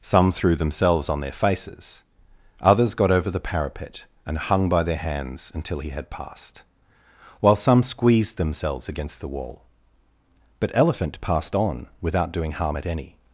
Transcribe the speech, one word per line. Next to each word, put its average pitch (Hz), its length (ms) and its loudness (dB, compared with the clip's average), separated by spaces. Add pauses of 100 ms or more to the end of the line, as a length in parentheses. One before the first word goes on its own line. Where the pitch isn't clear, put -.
Some 92 300 4
threw 87 240 2
themselves 80 540 0
on 73 120 -2
their 69 100 -8
faces, - 720 -4 (560)
others 104 360 4
got 98 160 2
over 92 180 2
the 87 100 -4
parapet - 640 -6 (200)
and 78 120 -4
hung 95 300 2
by 87 160 2
their 82 140 -2
hands 71 560 -8
until 78 260 -6
he 73 100 -8
had 69 200 -10
passed, - 540 -16 (760)
while 104 160 6
some 123 280 6
squeezed 117 540 2
themselves 78 520 -4
against 73 300 -8
the - 80 -10
wall; 67 360 -10 (960)
but - 140 -2
elephant 135 480 2
passed 82 340 -2
on 95 320 -2 (140)
without 82 300 0
doing 80 220 -4
harm 76 240 -2
at 71 100 -8
any. 82 340 -8 (140)